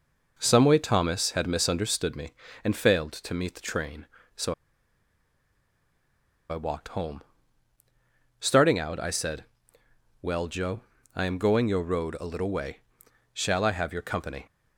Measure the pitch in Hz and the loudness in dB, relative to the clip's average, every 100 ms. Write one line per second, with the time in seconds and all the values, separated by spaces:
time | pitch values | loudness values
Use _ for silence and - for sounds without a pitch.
0 | _ _ _ _ - 120 139 151 - 101 | _ _ _ _ 4 6 8 6 4 2
1 | 85 92 - 92 90 87 - 87 - - | 2 0 -2 -2 0 0 0 0 -2 -2
2 | 87 76 82 _ - - 104 104 117 90 | -2 -4 -12 _ -20 -6 -4 2 4 4
3 | 78 - - 87 90 - - 90 73 73 | 0 -10 -6 -4 -4 -6 -6 -4 -4 -10
4 | - _ _ - - 82 _ _ _ _ | -18 _ _ -8 -6 -6 _ _ _ _
5 | _ _ _ _ _ _ _ _ _ _ | _ _ _ _ _ _ _ _ _ _
6 | _ _ _ _ - 82 78 73 - 98 | _ _ _ _ -8 -6 -4 -6 -6 -6
7 | 82 69 - _ _ _ _ _ _ _ | -6 -8 -16 _ _ _ _ _ _ _
8 | _ _ _ _ - 135 160 101 78 85 | _ _ _ _ 4 6 6 4 -2 -4
9 | 87 - 82 76 - _ _ _ _ _ | -4 -4 -4 -8 -14 _ _ _ _ _
10 | _ _ 90 85 87 92 90 92 _ _ | _ _ -4 -2 -4 -4 -4 -4 _ _
11 | _ - 92 92 104 110 117 95 85 90 | _ -4 -2 0 2 4 2 0 0 -2
12 | 80 - 87 85 95 90 69 - _ _ | -2 -6 -8 -4 -2 -2 -4 -12 _ _
13 | - _ _ - - 92 107 92 82 87 | -20 _ _ -6 0 2 2 0 -4 -4
14 | - 92 80 69 - _ _ | -4 -4 -4 -10 -14 _ _